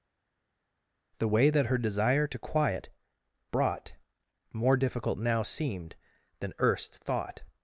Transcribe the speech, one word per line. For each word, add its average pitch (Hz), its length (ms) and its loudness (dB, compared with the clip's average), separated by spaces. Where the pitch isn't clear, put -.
The 113 100 2
way 113 220 6
that 147 160 2
her 123 120 2
desire 117 480 2
to 123 120 -8
quiet 131 500 -2
brought, 120 420 0
More 123 240 4
difficult 123 400 -2
now 117 260 0
seemed 98 520 -4
than 98 200 -4
erst 117 360 0
thought. - 460 -6